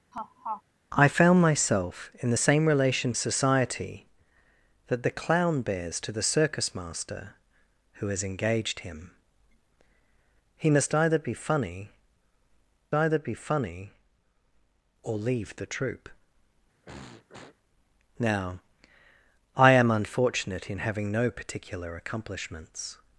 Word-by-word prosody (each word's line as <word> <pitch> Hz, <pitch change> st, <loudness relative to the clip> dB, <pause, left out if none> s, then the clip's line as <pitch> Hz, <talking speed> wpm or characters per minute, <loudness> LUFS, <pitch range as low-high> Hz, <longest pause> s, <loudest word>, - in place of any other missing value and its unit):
I 145 Hz, 0 st, +8 dB
found 175 Hz, +5 st, +7 dB
myself 130 Hz, -, +2 dB
in 125 Hz, -, -2 dB
the 120 Hz, -, +2 dB
same 145 Hz, +6 st, +4 dB
relation 135 Hz, -4 st, +2 dB
society 135 Hz, +2 st, 0 dB, 0.8 s
that 125 Hz, -1 st, -2 dB
the -, -, +1 dB
clown 165 Hz, -5 st, 0 dB
bears 90 Hz, -5 st, -4 dB
to -, -, -7 dB
the 110 Hz, 0 st, -6 dB
circus 150 Hz, +2 st, +1 dB
master 85 Hz, -6 st, -9 dB, 0.6 s
who 105 Hz, -, -7 dB
has 100 Hz, 0 st, -2 dB
engaged 110 Hz, +3 st, -2 dB
him 85 Hz, 0 st, -15 dB, 1.5 s
he 160 Hz, -, 0 dB
must 145 Hz, 0 st, +3 dB
either 160 Hz, +1 st, +4 dB
be 120 Hz, -7 st, -6 dB
funny 105 Hz, -, -4 dB, 1.0 s
either 155 Hz, +1 st, +3 dB
be 120 Hz, -6 st, -7 dB
funny 100 Hz, -, -5 dB, 1.1 s
or 115 Hz, -, -5 dB
leave 115 Hz, -1 st, -4 dB
the -, -, -9 dB
troupe. -, -, -6 dB, 2.1 s
Now, 95 Hz, -6 st, -2 dB, 1.0 s
I 130 Hz, 0 st, +10 dB
am 125 Hz, -2 st, +7 dB
unfortunate 105 Hz, -3 st, -1 dB
in 100 Hz, -, -6 dB
having 105 Hz, -2 st, -4 dB
no 115 Hz, +2 st, 0 dB
particular 85 Hz, -1 st, -10 dB
accomplishments. 95 Hz, -4 st, -10 dB
115 Hz, 105 wpm, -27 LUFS, 95-145 Hz, 2.1 s, I